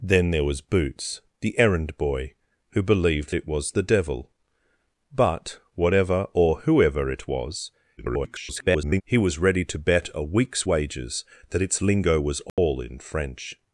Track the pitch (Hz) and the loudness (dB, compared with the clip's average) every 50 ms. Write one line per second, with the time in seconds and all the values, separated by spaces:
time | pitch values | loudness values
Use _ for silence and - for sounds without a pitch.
0 | - 92 95 92 87 87 82 78 73 71 71 - _ _ 107 92 76 67 - - | 2 4 4 4 4 4 2 2 0 0 -2 -4 _ _ 0 0 0 0 -6 -10
1 | - - - - _ _ _ _ - 110 - - 120 107 92 82 80 76 - - | -12 -12 -12 -14 _ _ _ _ -6 -4 2 2 2 4 2 0 -2 -6 -6 -4
2 | 78 71 67 65 65 65 _ _ _ _ _ _ _ _ _ 104 95 95 107 95 | -4 -2 -2 -4 -6 -10 _ _ _ _ _ _ _ _ _ -4 2 2 2 2
3 | 85 87 78 73 73 - - 80 - 78 76 73 71 - - 104 92 - 117 101 | 4 2 0 0 -2 -4 -6 -6 -4 -4 -6 -4 -4 -2 -2 -4 0 2 2 2
4 | 87 76 67 60 62 _ _ _ _ _ _ _ _ _ _ _ _ _ _ _ | 2 -2 -6 -8 -8 _ _ _ _ _ _ _ _ _ _ _ _ _ _ _
5 | _ _ 143 - 123 92 80 - _ - - - _ _ _ - 85 87 95 98 | _ _ 0 0 2 2 0 -4 _ -14 -16 -16 _ _ _ 0 2 4 4 4
6 | 95 90 92 92 98 - _ 90 85 80 78 - - 156 160 147 92 76 71 73 | 2 2 0 -2 -2 0 _ 4 4 4 2 0 0 2 4 6 4 4 2 0
7 | 69 67 65 - - - 67 64 60 69 - - - - _ _ _ _ _ - | -2 -2 -4 -6 -6 -6 -6 -6 -6 -8 -10 -12 -12 -14 _ _ _ _ _ -10
8 | - - 60 69 67 - - - - - - - - 92 90 78 71 73 87 95 | -6 -4 -2 -2 -4 -6 -8 -14 -12 -12 -12 -4 0 2 2 2 2 0 -2 -2
9 | - - 127 120 101 90 78 82 90 95 90 90 85 - - 76 73 90 87 87 | 0 0 2 2 2 2 0 2 2 2 2 2 -2 -4 -6 -2 2 2 2 2
10 | - - - 78 76 76 87 113 127 - - - - 92 87 78 76 71 - - | 2 -2 -8 -6 -6 -2 0 0 0 0 -4 -4 0 0 2 0 0 -2 -6 -10
11 | 60 60 - - - _ - - - _ - 90 95 92 - - 92 98 101 101 | -10 -8 -10 -10 -10 _ -20 -20 -14 _ -2 -2 -2 -2 -2 0 2 2 2 2
12 | 87 85 80 78 71 73 71 - - - - - 90 78 67 64 60 58 62 65 | 4 4 2 2 2 0 -4 -4 -8 -4 0 2 2 2 0 -2 -6 -10 -12 -16
13 | - - - 78 73 67 64 - - - - _ _ _ | -14 -8 -6 -6 -6 -6 -8 -12 -14 -14 -16 _ _ _